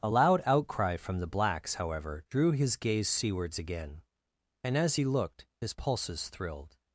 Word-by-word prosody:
A 110 - 0
loud 175 +12 +6
outcry 130 -10 +2
from 90 +2 -5
the 90 - -4
blacks, 95 -1 0
however, 80 -3 -5
drew 155 +6 +4
his 135 -5 +2
gaze 110 -3 +1
seawards 90 -7 0
again, 80 -2 -8 0.6
and 130 +2 0
as 160 -1 +4
he 145 -2 +2
looked 130 - -1
his - - -4
pulses - - -2
thrilled. 80 -3 -10
95 Hz, 165 wpm, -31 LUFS, 80-135 Hz, 0.6 s, loud